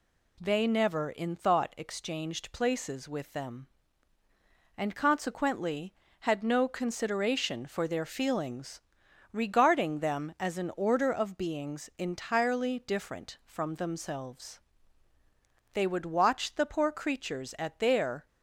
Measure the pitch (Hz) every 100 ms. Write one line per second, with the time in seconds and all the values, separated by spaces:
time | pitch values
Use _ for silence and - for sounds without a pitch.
0 | _ _ _ - 180 208 226 226 220 160
1 | 151 - 170 175 196 170 - - 156 -
2 | - 160 160 165 - - 240 254 - 135
3 | 135 147 139 147 131 120 135 _ _ _
4 | _ _ _ _ _ _ _ - 208 -
5 | 294 294 254 - 277 240 180 147 180 _
6 | _ _ - 214 220 247 254 - 247 226
7 | 214 202 208 262 - 120 131 - 165 165
8 | 160 - 269 233 139 120 139 - _ _
9 | _ _ _ 208 226 226 269 320 165 151
10 | 156 143 151 - 185 170 175 - 202 240
11 | 269 - 208 185 175 151 143 147 - -
12 | 180 175 - 233 240 247 254 247 - 202
13 | - 90 - - _ - 156 160 175 165
14 | - 143 131 127 - - _ _ _ _
15 | _ _ _ _ _ _ _ 208 190 180
16 | 165 165 196 262 - - 294 - 302 302
17 | 302 269 - 135 131 - 160 _ 226 247
18 | 139 131 _ _